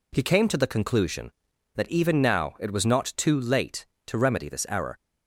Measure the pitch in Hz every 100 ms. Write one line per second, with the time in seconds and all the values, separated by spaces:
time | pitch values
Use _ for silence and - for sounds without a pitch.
0 | _ - - 185 220 151 131 110 104 117
1 | 87 - 58 _ _ _ _ - - 170
2 | 170 156 131 95 73 - 104 101 107 127
3 | - - - 147 120 131 69 - - _
4 | - 117 131 107 73 - - 101 67 -
5 | _ _